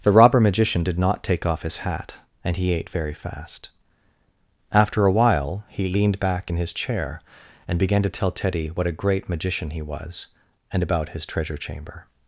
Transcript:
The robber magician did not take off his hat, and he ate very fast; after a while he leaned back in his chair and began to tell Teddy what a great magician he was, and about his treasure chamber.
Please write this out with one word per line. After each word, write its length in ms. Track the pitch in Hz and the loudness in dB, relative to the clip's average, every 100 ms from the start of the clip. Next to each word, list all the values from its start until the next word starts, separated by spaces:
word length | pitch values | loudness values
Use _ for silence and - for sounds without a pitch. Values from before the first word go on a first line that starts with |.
The 80 | 104 | 6
robber 280 | 101 117 127 | 8 8 8
magician 440 | 110 98 110 - | 4 4 2 2
did 140 | 85 87 | 0 2
not 260 | 90 - | 0 0
take 220 | - 87 | -2 -2
off 180 | 85 80 | 0 -2
his 140 | - - | -4 -4
hat, 400 | 95 80 - - _ _ | -4 -6 -8 -18 _ _
and 140 | - 87 | -4 -2
he 160 | 90 | 0
ate 160 | 85 - | -2 -2
very 240 | 85 78 | -4 -4
fast; 560 | 76 - - 78 - - _ _ _ _ _ _ _ _ _ _ | -6 -10 -12 -12 -14 -14 _ _ _ _ _ _ _ _ _ _
after 340 | 104 107 - | 2 2 4
a 60 | 101 | 4
while 520 | 98 120 80 69 95 - | 6 4 4 0 -6 -8
he 180 | - 95 | -4 -2
leaned 320 | 95 104 98 | 2 2 2
back 320 | 95 90 - | 0 -2 -2
in 80 | 85 | -4
his 160 | 85 | -2
chair 500 | - - 110 71 73 _ - - - - | -6 -6 -4 -4 -8 _ -20 -20 -16 -4
and 120 | 85 | 0
began 240 | 92 101 | 2 2
to 60 | 98 | 0
tell 220 | - 95 | 0 -2
Teddy 380 | - 98 87 78 | 0 -2 -2 -4
what 180 | 87 87 | -2 -4
a 60 | |
great 360 | 80 101 98 - | -2 -2 -2 -2
magician 420 | 82 92 - 78 | -4 -4 -4 -6
he 120 | 78 | -8
was, 440 | 76 73 78 - - _ _ _ _ | -8 -8 -10 -12 -12 _ _ _ _
and 100 | 95 | -2
about 280 | 82 85 78 | 0 0 -2
his 140 | 80 | -8
treasure 320 | - - 78 76 | -6 -6 -4 -6
chamber. 500 | - 78 76 85 - _ | -8 -10 -12 -16 -20 _